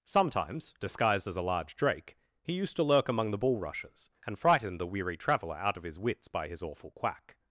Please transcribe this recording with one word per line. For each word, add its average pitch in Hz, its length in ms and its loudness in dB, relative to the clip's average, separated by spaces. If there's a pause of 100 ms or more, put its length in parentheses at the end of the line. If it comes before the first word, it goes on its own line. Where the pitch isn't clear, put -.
Sometimes, 127 720 2
disguised 104 500 2
as 87 100 -4
a 90 60 -2
large 90 320 -2
drake, 110 420 -2 (260)
he 170 100 -6
used 190 240 -4
to 170 60 2
lurk 143 260 6
among 113 220 2
the 101 60 -2
bulrushes, 104 720 -2 (160)
and 101 140 -6
frighten 113 380 4
the 87 100 -2
weary 90 300 -2
traveller 82 400 -2
out 98 200 -2
of 85 60 -12
his 82 160 -8
wits 110 280 -4
by 80 200 -4
his 82 160 -8
awful 76 280 -10
quack. - 480 -8 (140)